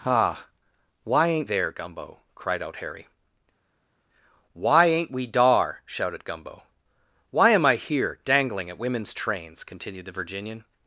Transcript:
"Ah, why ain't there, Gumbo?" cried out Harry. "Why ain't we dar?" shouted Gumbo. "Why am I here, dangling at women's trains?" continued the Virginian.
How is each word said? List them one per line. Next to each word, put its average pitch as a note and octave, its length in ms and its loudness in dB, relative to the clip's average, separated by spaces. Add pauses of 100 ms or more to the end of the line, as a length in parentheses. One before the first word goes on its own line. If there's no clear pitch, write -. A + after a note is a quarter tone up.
"Ah, A2+ 440 2 (560)
why C#3+ 240 2
ain't D#3+ 200 -2
there, F#2+ 300 -2
Gumbo?" E2 480 -12 (140)
cried F2+ 280 -4
out D#2+ 140 -8
Harry. - 320 -10 (1400)
"Why B2+ 320 4
ain't E3 260 0
we B2+ 140 -4
dar?" A2+ 580 4
shouted F2+ 400 -6
Gumbo. D#2+ 400 -12 (680)
"Why F3+ 180 6
am F3+ 160 4
I C3 80 6
here, A2+ 500 -2
dangling A#2+ 460 0
at F2+ 80 -12
women's A#2 360 -4
trains?" E2 500 -6
continued F#2 420 -12
the F#2 60 -10
Virginian. G2 520 -8 (220)